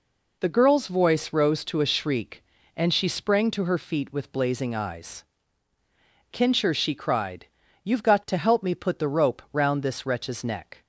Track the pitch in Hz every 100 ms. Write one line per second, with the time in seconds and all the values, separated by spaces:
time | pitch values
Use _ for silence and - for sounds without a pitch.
0 | _ _ _ _ 180 233 262 285 - 185
1 | 175 160 - 156 147 156 - 160 147 -
2 | 151 131 98 - _ _ _ - 170 -
3 | 175 - - 202 226 208 180 175 - 156
4 | 131 143 - 131 127 123 127 113 101 82
5 | - - _ _ _ _ _ _ _ _
6 | _ _ _ - 240 247 190 151 - 143
7 | - 120 98 90 - _ _ _ 190 233
8 | 220 202 - 180 185 233 185 175 - -
9 | 151 151 143 - - 147 143 143 135 -
10 | 131 123 - 120 117 101 - -